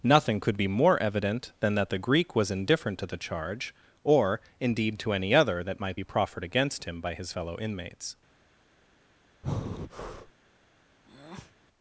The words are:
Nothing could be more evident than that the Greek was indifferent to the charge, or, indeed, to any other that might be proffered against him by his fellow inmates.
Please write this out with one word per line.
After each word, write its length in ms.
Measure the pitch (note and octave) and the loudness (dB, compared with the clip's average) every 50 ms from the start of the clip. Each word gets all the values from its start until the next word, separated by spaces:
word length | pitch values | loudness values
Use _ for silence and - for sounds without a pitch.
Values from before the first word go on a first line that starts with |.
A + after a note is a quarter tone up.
| - | 6
Nothing 360 | A#2+ C#3+ D3+ - - A2 G2+ | 8 6 6 6 2 -2 0
could 180 | - A#2 G2+ | 0 0 0
be 100 | G2+ G2+ | 2 0
more 340 | F#2+ F#2+ A2 C#3+ F3+ F3 - | 0 2 4 4 4 4 4
evident 500 | G#2+ G#2+ G2+ G#2 G2 G2+ G#2+ B2 - - _ _ | 2 0 0 0 0 0 -2 -2 -6 -12 _ _
than 160 | - G#2 G#2 | 0 2 2
that 160 | G#2 G2 - | 2 0 0
the 80 | - F#2+ | -2 -4
Greek 360 | F#2 A#2 C3 E3 F3 - - | 0 2 2 2 2 2 0
was 140 | A2+ G#2 F#2 | 0 0 2
indifferent 480 | G2 F#2+ F#2+ - D#3 D#3+ - A2+ F#2+ - | 0 -4 2 2 0 0 0 -6 -6 -6
to 60 | G2 | -8
the 120 | F2+ F#2 | -8 -8
charge, 560 | F2 - - F#2+ E2 D#2 E2+ G#2 B2 - - _ _ _ _ _ _ _ | -10 -8 -8 -6 -6 -6 -6 -6 -8 -10 -12 _ _ _ _ _ _ _
or, 380 | C#3 D3+ C#3 G#2+ F#2 G#2 - - - _ _ | 4 6 6 6 4 0 -2 -4 -16 _ _
indeed, 380 | C3+ B2 A2+ A2+ A2 A2 A2 - | -2 -2 0 0 0 -2 -2 -4
to 140 | - A2+ G#2 | -2 -2 0
any 220 | F#2+ F#2 F#2+ A#2 | 0 2 4 4
other 280 | D#3 D3+ A2+ F2+ F2 F2 | 6 6 4 2 0 0
that 160 | F#2+ F#2 - | -2 -2 -2
might 180 | G2+ F#2+ F#2 | -4 -6 -4
be 100 | - F#2+ | -6 -8
proffered 400 | - - A2+ G2 - - - F2+ | -2 0 0 0 0 -2 -10 -10
against 400 | F2 - B2+ C#3 C#3+ - - - | -2 0 0 0 0 -2 -8 -10
him 160 | F2 E2+ E2 | -10 -10 -6
by 140 | E2 F2 E2+ | -6 -6 -6
his 180 | - F#2 - | -6 -10 -8
fellow 280 | - G#2+ E2 E2+ E2+ - | -8 -8 -6 -6 -6 -6
inmates. 580 | A2 A2 G#2 F#2 F2 - - _ - - - _ _ _ _ _ _ _ _ _ _ _ _ _ _ _ _ _ _ _ _ _ _ _ _ _ - - - - - - - - - - - - - - - - - - _ _ _ _ _ _ _ _ _ _ _ _ _ _ _ - A2+ C3+ C#3 D#3 F3+ - - - _ _ _ _ _ _ | -6 -6 -6 -6 -10 -12 -14 _ -14 -14 -14 _ _ _ _ _ _ _ _ _ _ _ _ _ _ _ _ _ _ _ _ _ _ _ _ _ -8 -8 -6 -6 -8 -10 -10 -12 -14 -14 -14 -16 -14 -14 -16 -18 -20 -20 _ _ _ _ _ _ _ _ _ _ _ _ _ _ _ -20 -20 -20 -20 -18 -18 -20 -20 -20 _ _ _ _ _ _